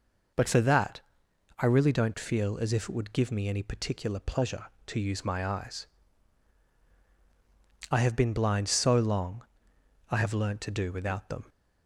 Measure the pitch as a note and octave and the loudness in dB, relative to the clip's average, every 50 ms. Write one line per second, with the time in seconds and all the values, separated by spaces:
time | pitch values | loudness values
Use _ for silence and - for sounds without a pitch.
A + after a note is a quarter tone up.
0 | _ _ _ _ _ _ _ - A#2+ - - B2+ A2 C3 C#3+ C3+ G2+ - - - | _ _ _ _ _ _ _ 0 0 4 4 4 4 6 4 4 2 0 -8 -16
1 | _ _ _ _ _ _ _ _ _ _ - - - A#2+ A#2+ C3+ C#3+ D3 C3 B2+ | _ _ _ _ _ _ _ _ _ _ -6 0 2 4 6 6 4 4 2 2
2 | A2+ A2+ - - - - B2 A2 G#2 G2+ G#2+ - A#2 A2 A#2 A2 - - - A#2+ | 0 0 -2 -6 -6 -2 -2 0 0 -2 -2 -2 -2 0 0 -2 -2 -4 -6 -6
3 | G#2+ G#2+ - - B2 - A2+ G#2 G2 G2+ G2+ G2+ F#2+ - - - - - C#3 - | -6 -2 0 0 0 0 0 -2 -2 -2 -2 -4 -4 -6 -8 -6 -4 -6 -6 -4
4 | - A2 G2+ F#2+ - - - - C3 - - - - - _ _ - - - A#2 | -4 -4 -4 -4 -6 -2 0 0 -2 -2 -4 -10 -12 -18 _ _ -18 -6 -4 -4
5 | G2 G2 G2 - - G2+ F2+ F#2 F#2 F#2+ G2+ F#2 - - - - - _ _ _ | -2 -2 -4 -4 -4 -4 -2 -2 -2 -2 -4 -4 -6 -10 -14 -14 -14 _ _ _
6 | _ _ _ _ _ _ _ _ _ _ _ _ _ _ _ _ _ _ _ _ | _ _ _ _ _ _ _ _ _ _ _ _ _ _ _ _ _ _ _ _
7 | _ _ _ _ _ _ _ _ _ _ _ _ _ _ _ _ - - C#3 A#2 | _ _ _ _ _ _ _ _ _ _ _ _ _ _ _ _ -6 -2 0 2
8 | A#2+ B2 A#2 A#2+ B2 A#2 A2 A2+ A2 G#2+ G2+ G2+ G2+ - - - - C3+ B2 A#2+ | 2 2 4 2 2 2 2 2 2 2 2 2 0 0 0 2 4 6 6 6
9 | A2+ A2 G#2 G2 F2+ F2+ F#2+ A#2 - _ _ _ _ _ _ _ _ _ _ _ | 4 4 2 0 0 -4 -6 -12 -16 _ _ _ _ _ _ _ _ _ _ _
10 | _ _ A#2 G#2+ A2 G2+ A2 G#2+ G#2+ G#2 G2+ G#2+ - - G2+ G#2 F#2+ F2+ F2+ F#2 | _ _ 0 0 0 0 0 -2 0 -2 -2 -4 -8 -6 -4 -2 -4 -2 -4 -4
11 | F#2 G2+ F#2 G2+ - _ - - - - _ _ _ _ _ _ _ | -4 -4 -4 -4 -6 _ -10 -10 -10 -18 _ _ _ _ _ _ _